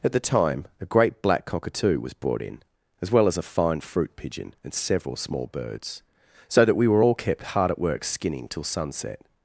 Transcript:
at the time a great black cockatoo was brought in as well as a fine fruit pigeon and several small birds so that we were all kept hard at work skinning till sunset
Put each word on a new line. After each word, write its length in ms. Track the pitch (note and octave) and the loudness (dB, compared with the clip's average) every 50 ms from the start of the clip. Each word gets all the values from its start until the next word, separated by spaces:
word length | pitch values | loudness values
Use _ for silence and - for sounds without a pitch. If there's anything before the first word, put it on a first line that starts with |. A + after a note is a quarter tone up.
| - | 0
at 100 | B2 - | 0 0
the 60 | B2+ | 0
time 460 | - - C3 A2 E2+ D2+ C2+ C2+ D#2 - _ _ | 0 2 2 4 4 2 0 -4 -8 -12 _ _
a 60 | F#2+ | -12
great 360 | - - A2+ A#2 G#2 - _ | 2 4 4 4 4 0 _
black 240 | - G2+ F2+ - - | 0 2 2 2 0
cockatoo 540 | - - E2+ - - - - - G2+ E2 B1 | -4 -6 -6 -6 -6 -6 0 0 0 0 0
was 140 | A1+ C2 - | -2 -8 -10
brought 280 | _ - C2+ A#1+ G#1+ | _ -4 -2 -2 -2
in 220 | A1 G1+ G#1 - _ _ _ _ _ _ _ _ | -6 -10 -12 -16 _ _ _ _ _ _ _ _
as 100 | F#2 F#2 | -4 2
well 160 | A2+ A#2 G#2+ | 4 4 6
as 100 | F#2+ E2 | 4 2
a 60 | F2 E2 | 0 -8
fine 380 | - - - E2+ E2 D#2+ D2+ | -4 -2 0 0 2 0 -2
fruit 340 | - - - F2+ D#2+ - _ | -6 -4 -2 -2 -2 -2 _
pigeon 400 | - - C2 - - - G1+ - _ - | -12 -12 -12 -10 -10 -12 -12 -14 _ -16
and 100 | - - | -10 -10
several 420 | - - - G2 F2 - C#2 B1 | -8 -2 -2 -2 -2 -2 -6 -8
small 320 | - - - D2 C2 B1 | -8 -8 -8 -6 -6 -6
birds 560 | - - C#2 A#1+ A1+ G#1+ - - - - - _ _ _ _ _ _ _ - - | -6 -8 -10 -8 -8 -10 -12 -12 -14 -16 -16 _ _ _ _ _ _ _ -20 -14
so 160 | _ - B2 A#2 | _ 4 6 6
that 120 | A2 G#2 | 6 6
we 120 | G#2 A#2+ | 4 4
were 160 | A#2 G#2 G#2+ | 6 6 6
all 140 | A2+ A#2+ A#2+ | 6 4 4
kept 260 | - - G#2 - - | 2 -2 -4 -4 -4
hard 300 | - - - G2+ F#2 F2 | -6 -2 0 2 2 2
at 80 | F2 | 0
work 260 | - F2 E2+ C2+ G1+ - | 0 -2 -2 -2 -2 -6
skinning 440 | - - - - F2 D2+ C2 A#1 | -8 -8 -4 -4 -4 -4 -4 -10
till 160 | - - D#2+ D2+ | -10 -10 -10 -8
sunset 580 | - - - D#2 C#2+ - - - G#1+ G#1 - _ _ _ _ | -6 -6 -6 -6 -6 -8 -10 -10 -10 -10 -12 _ _ _ _